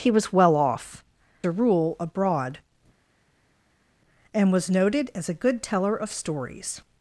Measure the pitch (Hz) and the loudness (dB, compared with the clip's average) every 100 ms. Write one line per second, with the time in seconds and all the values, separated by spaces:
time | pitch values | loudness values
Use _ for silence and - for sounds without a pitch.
0 | 247 220 - 185 180 151 139 117 - - | 4 2 2 4 4 4 0 -2 -10 -20
1 | _ _ _ _ 180 175 247 180 160 160 | _ _ _ _ -4 0 2 2 0 -4
2 | 170 - 196 156 127 147 _ _ _ _ | -8 -2 -2 -2 -4 -10 _ _ _ _
3 | _ _ _ _ _ _ _ _ _ _ | _ _ _ _ _ _ _ _ _ _
4 | _ _ _ 214 196 185 180 185 196 277 | _ _ _ 2 4 2 2 2 2 2
5 | 269 - 160 165 247 240 - 190 202 220 | -4 -6 -8 -2 -2 -2 -4 -2 -2 -4
6 | 214 - - 151 123 - - - _ _ | -6 -8 -6 -6 -8 -10 -12 -14 _ _